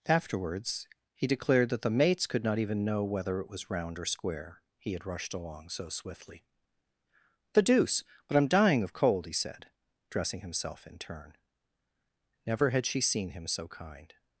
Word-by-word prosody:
Afterwards 100 - -1 0.3
he 135 - -2
declared 130 -2 +4
that 120 -1 -3
the 120 - +2
mates 155 +11 +4
could 125 -3 -2
not 110 -1 +1
even 105 -2 -1
know 105 -1 0
whether 95 -2 -2
it 95 - -7
was 95 -2 -10
round 85 -1 -5
or 85 - -7
square, - - -4 0.2
he - - -5
had 90 -1 -8
rushed 90 -2 -6
along 85 -3 -10
so - - -7
swiftly. - - -9 1.1
"The 210 - +8
deuce! 245 +5 +4 0.2
but - - -3
I'm 145 -1 +7
dying 185 - +6
of 95 - -5
cold," - - +3
he - - -12
said, - - -3 0.4
dressing 95 - -3
himself 85 -5 -5
in - - -19
turn. - - -13 1.1
Never 120 +5 +2
had 130 -1 +1
she 135 - 0
seen 105 -6 +2
him 80 -1 -13
so 80 - -2
kind. 80 -4 -16
105 Hz, 175 wpm, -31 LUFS, 90-130 Hz, 1.1 s, The